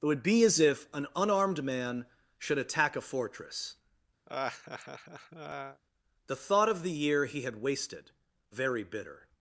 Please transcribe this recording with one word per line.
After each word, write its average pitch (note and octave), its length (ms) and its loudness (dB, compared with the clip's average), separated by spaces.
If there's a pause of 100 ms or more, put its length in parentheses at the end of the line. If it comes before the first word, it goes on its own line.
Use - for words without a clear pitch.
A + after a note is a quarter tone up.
It - 40 -4
would D3 180 0
be A3+ 200 6
as G#3+ 160 6
if D3 340 4
an C#3+ 220 -4
unarmed G3 480 2
man B2 420 -4 (320)
should - 200 -2
attack D3 380 0
a C3+ 60 -4
fortress. - 760 -8 (2500)
The - 100 -6
thought G#3 320 4
of F3+ 140 0
the F3+ 80 -2
year D3 360 2
he C#3+ 160 -6
had A2+ 180 -6
wasted C3 500 -4 (400)
very B2 320 -2
bitter. F2+ 460 -10 (120)